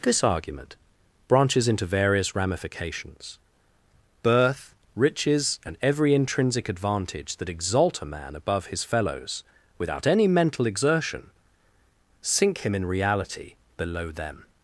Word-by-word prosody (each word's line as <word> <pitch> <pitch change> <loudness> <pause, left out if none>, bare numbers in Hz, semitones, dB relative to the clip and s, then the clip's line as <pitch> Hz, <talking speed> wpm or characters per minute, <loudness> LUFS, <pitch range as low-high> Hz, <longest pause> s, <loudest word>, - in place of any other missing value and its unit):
This - - +3
argument - - -2 0.5
branches 130 -2 +5
into 110 -4 +1
various 100 +1 +2
ramifications. 95 -3 -6 0.8
Birth, 125 +3 +3 0.2
riches, 145 +2 +2
and 80 - -10
every 145 +2 +3
intrinsic 130 -3 +1
advantage 100 0 -4
that 90 0 -8
exalt 125 - +2
a - - -9
man 75 -1 -12
above 95 +5 -3
his - - -4
fellows, - - -3 0.3
without - - -4
any 210 +2 +6
mental 165 -9 +3
exertion, 145 +10 0 0.9
sink 200 -2 +3
him 105 - -2
in 95 -2 -2
reality 95 +1 -2 0.2
below 85 0 -6
them. 75 -3 -11
105 Hz, 120 wpm, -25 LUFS, 95-140 Hz, 0.9 s, any